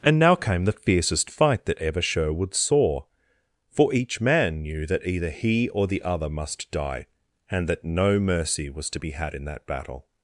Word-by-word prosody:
And 150 +2 +6
now 165 +3 +8
came 95 - -1
the 105 - +3
fiercest 95 -5 +2
fight - - +2
that - - -2
ever 80 +2 -2
Sherwood 85 +3 -1
saw; 145 -1 +3 0.7
for 150 -1 +3
each 125 -2 -1
man 115 - +3
knew 75 0 -6
that - - -2
either 90 -1 -2
he 115 +8 0
or 100 -1 0
the 95 0 -3
other 85 -4 -3
must 75 0 -7
die, 70 -3 -5 0.4
and 90 -3 -2
that - - -2
no 95 +5 +2
mercy 85 -6 0
was 70 - -6
to - - -6
be - - -7
had - - -6
in 70 - -9
that 75 0 -11
battle. 65 +1 -8
90 Hz, 195 wpm, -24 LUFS, 80-110 Hz, 0.7 s, now